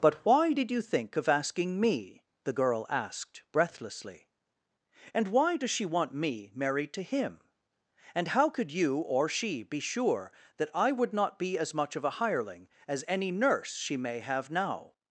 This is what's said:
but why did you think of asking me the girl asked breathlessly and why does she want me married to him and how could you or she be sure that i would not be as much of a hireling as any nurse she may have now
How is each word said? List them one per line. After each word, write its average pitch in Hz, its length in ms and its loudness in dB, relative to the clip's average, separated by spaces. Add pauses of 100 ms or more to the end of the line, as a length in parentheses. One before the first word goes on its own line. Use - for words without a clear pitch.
but 151 140 8 (100)
why 302 280 6
did 247 180 0
you 240 100 0
think 120 340 -2
of 156 140 2
asking 180 500 0
me 143 440 0 (200)
the 135 100 -2
girl 120 360 2
asked - 600 -6
breathlessly 113 760 -2 (880)
and 214 140 0
why 294 300 2
does 254 120 -4
she - 160 -2
want 165 260 0
me 131 440 -4
married 139 380 -2
to 190 100 -8
him 180 360 -4 (760)
and 175 140 0
how 277 200 4
could 220 220 -2
you 151 260 2
or 147 320 0
she 165 320 -4
be 147 180 -6
sure 143 520 0 (260)
that 151 160 -2
i 214 180 2
would 240 220 0
not 208 240 0
be 185 200 -2
as 160 180 -2
much 147 200 -2
of 143 80 -4
a 143 60 2
hireling 110 580 -2 (200)
as 139 200 -4
any 190 240 -2
nurse 208 440 0
she - 200 -4
may 120 260 -4
have 135 280 -4
now 160 440 -4 (160)